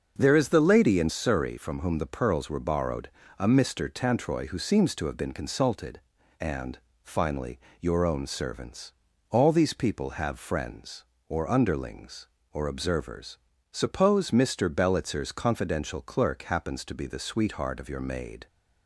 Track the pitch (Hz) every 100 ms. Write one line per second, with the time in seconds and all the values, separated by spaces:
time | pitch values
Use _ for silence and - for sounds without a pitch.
0 | _ - 135 151 135 165 160 220 165 92
1 | 80 - - 98 64 60 - 71 87 80
2 | 76 - 120 80 67 71 64 76 64 60
3 | 58 _ - - 98 135 123 - 73 -
4 | 123 117 - 64 69 90 - 208 165 -
5 | 78 62 69 - 76 - 131 107 - -
6 | _ _ _ _ 80 69 64 64 _ _
7 | - - 80 69 62 62 - _ 87 85
8 | 87 71 69 - 67 55 60 - - _
9 | _ _ _ 113 147 160 151 - 113 -
10 | 67 - 76 64 - 85 60 55 - -
11 | _ _ _ 80 76 123 110 73 60 50
12 | 50 - - _ _ 73 73 69 87 82
13 | 65 55 - - _ _ _ - 120 -
14 | 190 202 - 113 131 - 92 73 92 90
15 | - 76 67 - 120 113 85 80 71 69
16 | - - 101 67 - 85 - 67 - -
17 | 67 67 - 113 107 - 67 64 65 67
18 | 65 64 60 57 - _ _ _